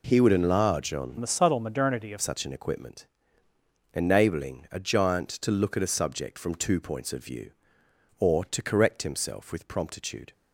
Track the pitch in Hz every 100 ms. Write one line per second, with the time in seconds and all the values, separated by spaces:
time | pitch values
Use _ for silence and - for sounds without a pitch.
0 | - 123 120 95 87 92 107 76 - 73
1 | 64 107 120 - 175 131 110 113 135 123
2 | 107 101 - - 69 67 - - 64 -
3 | - _ _ _ _ _ _ _ _ 82
4 | 87 98 110 78 67 65 80 92 95 110
5 | 95 90 - - - 101 101 - 92 -
6 | 78 64 64 - 87 82 - 90 - 69
7 | 62 64 62 62 50 _ _ _ _ _
8 | _ _ 95 80 95 - - 104 110 -
9 | - 69 - - - 82 - 98 82 -
10 | - 58 64 _ _